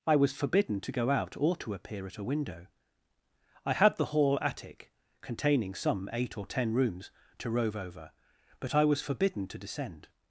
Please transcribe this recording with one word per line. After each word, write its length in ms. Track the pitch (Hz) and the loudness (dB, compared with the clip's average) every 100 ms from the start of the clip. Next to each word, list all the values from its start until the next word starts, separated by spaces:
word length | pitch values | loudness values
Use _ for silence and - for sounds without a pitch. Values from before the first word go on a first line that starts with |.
| - | 4
I 80 | |
was 180 | 151 139 | 6 6
forbidden 480 | - 139 196 202 101 | 2 2 2 2 -2
to 100 | - | -2
go 180 | 123 120 | 0 2
out 260 | 135 92 - | 2 0 0
or 180 | 156 175 | 0 0
to 180 | - | -4
appear 320 | 98 - 104 95 | -6 -6 -8 -6
at 100 | - | -6
a 60 | |
window. 440 | 104 151 139 85 87 _ _ _ _ _ _ _ _ - | -2 -2 -2 -8 -16 _ _ _ _ _ _ _ _ -8
I 80 | - | -4
had 240 | 139 208 - | 4 4 4
the 80 | |
hall 340 | 143 151 143 143 | 0 2 2 2
attic, 500 | 147 - 92 - - _ _ _ | -2 -4 -12 -16 -20 _ _ _
containing 540 | - 113 147 143 95 | -8 -2 2 2 0
some 340 | 98 160 101 95 | -2 -2 -2 -4
eight 260 | 120 123 - | -4 -4 -4
or 100 | 98 | -4
ten 260 | - 117 | -2 0
rooms, 380 | 117 127 90 - _ _ _ | 2 2 0 -12 _ _ _
to 120 | 120 | -2
rove 260 | 117 113 | 0 0
over, 360 | 101 92 87 78 _ _ _ _ _ | -2 -8 -10 -16 _ _ _ _ _
but 140 | 131 | 0
I 100 | 151 | 2
was 200 | 151 143 | 4 2
forbidden 440 | - 131 190 104 95 | -2 0 0 0 -6
to 80 | - | -8
descend. 500 | 101 - 123 80 - _ _ | -10 -8 -8 -10 -18 _ _